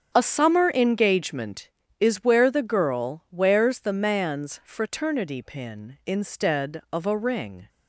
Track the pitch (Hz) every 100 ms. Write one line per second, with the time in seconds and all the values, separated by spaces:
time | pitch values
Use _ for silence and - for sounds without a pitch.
0 | _ 233 247 - 311 339 359 262 240 226
1 | 208 190 151 135 107 95 - _ _ _
2 | 220 196 247 233 254 277 226 214 151 123
3 | 120 156 _ 175 190 208 240 262 208 196
4 | 208 202 175 143 143 - _ - 220 -
5 | 311 285 170 131 - 143 120 107 107 139
6 | - 190 202 - 180 147 139 156 _ 170
7 | 180 214 233 240 107 92 110 _